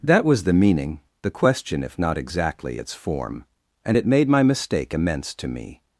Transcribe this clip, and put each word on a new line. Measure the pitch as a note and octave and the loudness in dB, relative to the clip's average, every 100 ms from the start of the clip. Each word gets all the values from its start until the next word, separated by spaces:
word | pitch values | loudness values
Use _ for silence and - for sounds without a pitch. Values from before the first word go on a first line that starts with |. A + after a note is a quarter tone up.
That | C#3+ E3 | 4 4
was | D#3 C3 | 4 2
the | F2+ | 4
meaning | F2 G2+ D#2+ C#2+ D2+ _ _ | 4 4 4 -2 -10 _ _
the | G2+ | -10
question, | - B2+ C3 - D2 | 2 2 2 -4 -6
if | C2 - | -6 -4
not | E2 D2+ | -2 -2
exactly | C2 F2 E2 - C2+ A#1+ | -6 -4 -4 -4 -10 -10
its | B1+ | -12
form, | - F2+ D2 A1+ A#1 - _ _ _ | -10 -6 -6 -6 -10 -16 _ _ _
and | - A2+ | -2 0
it | A2+ | 2
made | C3+ C#3+ | 2 4
my | C#3 | 4
mistake | C3 C3+ - F2 C2 | 4 2 -2 -4 -2
immense | D#2+ F2 D2 - - | -2 -2 -2 -8 -10
to | C2 | -8
me. | B1 G1+ - _ | -8 -12 -18 _